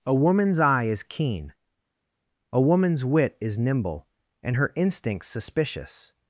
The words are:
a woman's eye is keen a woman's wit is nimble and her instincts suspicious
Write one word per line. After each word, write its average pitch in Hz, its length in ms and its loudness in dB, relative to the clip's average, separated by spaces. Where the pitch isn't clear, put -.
a 135 120 0
woman's 185 440 2
eye 139 260 4
is 110 180 -2
keen 95 500 -6
a 123 80 2
woman's 170 420 2
wit 135 380 2
is 107 160 -2
nimble 113 480 -2
and 123 140 -2
her 139 200 0
instincts 156 520 -2
suspicious - 880 -6